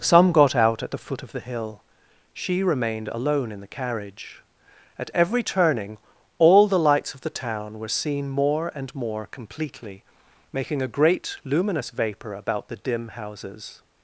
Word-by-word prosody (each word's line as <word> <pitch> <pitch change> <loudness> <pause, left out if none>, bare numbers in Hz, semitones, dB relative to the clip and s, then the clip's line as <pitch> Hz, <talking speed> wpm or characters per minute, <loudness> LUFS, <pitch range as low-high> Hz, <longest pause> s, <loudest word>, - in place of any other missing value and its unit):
Some 175 +1 +8
got 145 -4 +6
out 115 -2 +3
at - - -6
the - - -7
foot - - -7
of - - -15
the - - -5
hill. 115 -4 -7 0.5
She 185 +1 -2
remained 115 - -1
alone 130 -1 -1
in 100 - -10
the 100 - -14
carriage. 110 -5 -7 0.6
At - - -7
every 220 +8 +3
turning 145 - +1 0.4
all 190 +5 +9
the 190 -2 +2
lights 145 -3 +3
of 135 - -19
the - - -5
town 110 -3 -6
were 110 0 -8
seen 140 +3 -1
more 145 +5 0
and 135 -2 -8
more 110 -5 -5
completely, 115 -4 -9 0.5
making 135 +1 -2
a 130 - -6
great 180 - +2
luminous 165 - -1
vapour 110 -3 -4
about 100 +1 -4
the 120 - -8
dim 120 -3 -4
houses. 105 -2 -11
125 Hz, 165 wpm, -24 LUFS, 110-155 Hz, 0.6 s, all